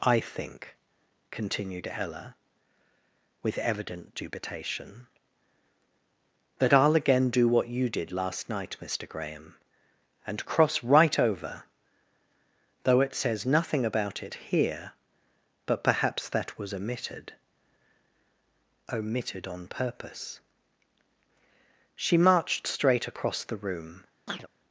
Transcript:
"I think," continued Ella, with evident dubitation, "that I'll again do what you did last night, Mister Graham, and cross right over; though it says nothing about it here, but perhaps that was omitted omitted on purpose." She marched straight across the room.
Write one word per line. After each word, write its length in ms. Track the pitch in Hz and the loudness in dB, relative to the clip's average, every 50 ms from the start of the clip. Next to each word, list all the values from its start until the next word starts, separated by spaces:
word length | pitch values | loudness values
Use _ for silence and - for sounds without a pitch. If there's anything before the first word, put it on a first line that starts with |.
"I 180 | - 127 120 117 | 6 4 4 4
think," 560 | - - - - 76 - - - - - - _ _ _ _ _ _ _ _ _ _ _ | 2 -2 -8 -8 -8 -8 -10 -14 -16 -18 -18 _ _ _ _ _ _ _ _ _ _ _
continued 580 | - - 110 95 - - 104 95 92 90 87 | -6 -4 -4 -2 -2 -4 -4 -6 -4 -4 -4
Ella, 480 | 92 - 110 101 85 80 82 - - - _ _ _ _ _ _ _ _ _ _ _ _ _ _ _ _ _ _ _ _ _ - | -4 -2 -4 -4 -4 -4 -10 -12 -14 -18 _ _ _ _ _ _ _ _ _ _ _ _ _ _ _ _ _ _ _ _ _ -4
with 160 | 110 101 110 | -4 -4 0
evident 560 | 98 101 107 101 101 - 92 87 85 - _ | -2 -2 -2 -2 -4 -8 -8 -10 -12 -12 _
dubitation, 880 | - - 80 - - - - 87 82 78 - - - 69 67 87 117 123 _ _ _ _ _ _ _ _ _ _ _ _ _ _ _ _ _ _ _ _ _ _ _ _ _ _ _ _ _ _ | -10 -8 -8 -8 -8 -8 -8 -10 -8 -8 -8 -8 -8 -10 -12 -14 -18 -20 _ _ _ _ _ _ _ _ _ _ _ _ _ _ _ _ _ _ _ _ _ _ _ _ _ _ _ _ _ _
"that 160 | _ 131 123 143 | _ 4 6 6
I'll 220 | 135 139 151 156 | 8 8 6 4
again 340 | 160 - - 131 127 131 127 | 4 4 6 4 4 4 4
do 180 | - 127 120 | 4 4 4
what 200 | 117 120 120 120 | 6 4 4 2
you 200 | 120 120 123 127 | 0 -2 -2 -2
did 240 | 117 - 95 85 85 | -2 -2 -4 -4 -4
last 380 | 90 92 92 92 92 - - - | -4 -4 -2 -2 -4 -6 -8 -6
night, 280 | 110 101 95 - - - | -6 -6 -6 -8 -10 -12
Mister 240 | 85 85 - - - | -8 -8 -8 -8 -8
Graham, 520 | - - 80 78 76 78 76 78 80 - _ _ _ _ _ _ _ _ _ _ _ _ _ _ | -8 -6 -6 -6 -6 -8 -12 -16 -20 -20 _ _ _ _ _ _ _ _ _ _ _ _ _ _
and 200 | - 101 107 - | -8 -6 -6 -6
cross 360 | - - - 160 143 - - | -2 4 4 4 4 4 -4
right 380 | - 117 139 151 165 151 - - | 2 6 8 8 8 6 4 2
over; 460 | 131 113 98 82 78 69 - - - _ _ _ _ _ _ _ _ _ _ _ _ _ _ _ _ _ _ _ _ _ _ _ | 2 2 2 0 -6 -10 -10 -10 -16 _ _ _ _ _ _ _ _ _ _ _ _ _ _ _ _ _ _ _ _ _ _ _
though 200 | _ 131 127 127 | _ 4 6 6
it 120 | 135 135 - | 4 2 -2
says 320 | - - 123 113 101 - | -4 -2 -2 -2 0 0
nothing 400 | 127 139 160 170 - - 139 120 | 2 2 2 2 2 0 0 0
about 380 | 110 - 110 104 101 - - 101 | 0 0 0 -2 -2 -6 -8 -10
it 100 | 101 - | -10 -12
here, 600 | - - - - 165 127 87 76 80 90 107 - _ _ _ _ _ _ _ _ _ _ _ _ _ _ | -14 -8 -2 0 2 2 0 -2 -6 -10 -14 -16 _ _ _ _ _ _ _ _ _ _ _ _ _ _
but 160 | - 120 - - | -2 -2 2 4
perhaps 460 | - 117 - - 120 - - - - | 2 2 4 0 -2 -2 -4 -8 -2
that 280 | - 113 101 - - | -2 -2 -2 -2 -8
was 160 | - 104 98 101 | -8 -8 -6 -4
omitted 600 | 92 98 110 123 - - - - 85 85 - - _ _ _ _ _ _ _ _ _ _ _ _ _ _ _ _ _ _ _ _ _ _ _ _ _ _ _ _ _ _ - | -4 -4 -4 -6 -6 -8 -10 -12 -12 -14 -16 -20 _ _ _ _ _ _ _ _ _ _ _ _ _ _ _ _ _ _ _ _ _ _ _ _ _ _ _ _ _ _ -6
omitted 560 | 123 113 107 107 113 127 113 - - 95 90 | -4 -4 -2 -2 -4 -4 -4 -4 -8 -8 -8
on 200 | 95 90 90 87 | -8 -10 -10 -10
purpose." 720 | - - - 131 123 - _ - - - - - - - - _ _ _ _ _ _ _ _ _ _ _ _ _ _ _ _ _ _ _ _ _ _ _ _ _ _ _ _ _ _ _ | -12 -4 -2 -2 -2 -2 _ -14 -14 -12 -12 -12 -12 -14 -16 _ _ _ _ _ _ _ _ _ _ _ _ _ _ _ _ _ _ _ _ _ _ _ _ _ _ _ _ _ _ _
She 220 | - - - 170 | -6 0 4 4
marched 480 | 165 175 185 185 175 - - - - - | 6 8 8 6 6 2 0 -4 -4 -4
straight 420 | - - - - 135 127 117 - | -8 -4 2 4 4 4 2 -2
across 360 | 120 - - - 120 - - - | -6 -8 -4 -4 -4 -4 -4 -6
the 140 | - 117 | -8 -8
room. 460 | 101 104 98 92 87 80 82 85 92 - _ _ _ _ - - 185 - - _ _ _ _ | -6 -4 -6 -4 -6 -8 -12 -14 -18 -20 _ _ _ _ -12 -12 -12 -12 -18 _ _ _ _